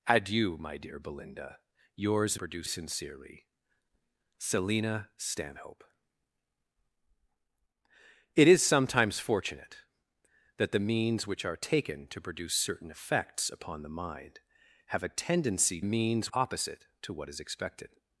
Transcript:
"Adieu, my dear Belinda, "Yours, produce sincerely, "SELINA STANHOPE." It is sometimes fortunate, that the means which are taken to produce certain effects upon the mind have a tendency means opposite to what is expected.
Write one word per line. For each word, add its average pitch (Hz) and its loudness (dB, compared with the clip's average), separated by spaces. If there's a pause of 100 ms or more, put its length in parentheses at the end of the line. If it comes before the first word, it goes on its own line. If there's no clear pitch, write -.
"Adieu, 104 4
my 76 -8
dear 73 -10
Belinda, 69 -12 (360)
"Yours, 104 2
produce 85 -8
sincerely, 73 -8 (920)
"SELINA 107 0
STANHOPE." - -8 (2500)
It 147 12
is 170 10
sometimes 127 4
fortunate, - -2 (760)
that 104 0
the 107 2
means 113 2
which 98 -6
are 87 -4
taken 76 -2
to - -12
produce 85 -6
certain - -2
effects - -2
upon 78 -10
the 73 -10
mind 78 -10 (480)
have 90 -2
a 90 -4
tendency 113 0
means 113 2
opposite - -2 (160)
to 104 -10
what 73 -8
is 71 -12
expected. - -10 (240)